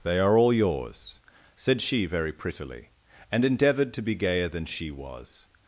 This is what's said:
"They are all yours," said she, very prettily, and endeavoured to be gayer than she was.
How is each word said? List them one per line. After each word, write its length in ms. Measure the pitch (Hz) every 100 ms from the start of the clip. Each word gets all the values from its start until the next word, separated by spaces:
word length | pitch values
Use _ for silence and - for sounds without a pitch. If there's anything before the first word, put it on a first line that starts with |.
"They 140 | 85 90
are 200 | 98 113
all 140 | 120
yours," 680 | 117 101 71 60 - - - _ - - -
said 240 | - 127
she, 240 | - 127
very 260 | 87 87 80
prettily, 600 | - 92 - 67 60 - _ _ - -
and 140 | 117
endeavoured 480 | 131 123 139 135 135
to 60 | -
be 140 | 110
gayer 320 | 98 92 90 87
than 180 | 82
she 260 | 78 - 80
was. 580 | 69 67 62 62 - - _